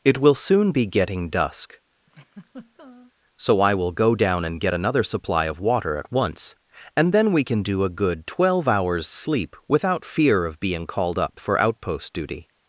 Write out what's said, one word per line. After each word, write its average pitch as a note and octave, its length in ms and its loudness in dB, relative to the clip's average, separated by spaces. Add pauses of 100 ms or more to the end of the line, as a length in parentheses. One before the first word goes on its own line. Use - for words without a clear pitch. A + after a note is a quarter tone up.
It C3+ 140 4
will C#3+ 160 6
soon G3 380 2
be B2+ 160 0
getting F2+ 420 -2
dusk, D#2+ 500 -4 (1600)
so G#2 240 2
I G2+ 140 4
will F2+ 160 -2
go A2 240 2
down F#2 280 0
and E2 180 -4
get F#2 140 0
another G#2+ 300 0
supply E2+ 440 -2
of D#2 120 -6
water F#2+ 380 -2
at - 120 -10
once, A#2+ 460 -2 (400)
and E3 160 2
then G#3+ 220 2
we D3+ 100 2
can A2+ 220 -2
do G2 200 0
a G2 60 0
good F2 380 -2
twelve F3+ 400 0
hours' F2+ 400 0
sleep B2+ 480 -4 (120)
without F3 380 0
fear A2 400 2
of D#2+ 140 -8
being E2+ 260 -4
called F2 320 -2
up E2+ 220 -4
for - 200 -2
outpost F#2+ 540 -2
duty. D#2+ 340 -8 (220)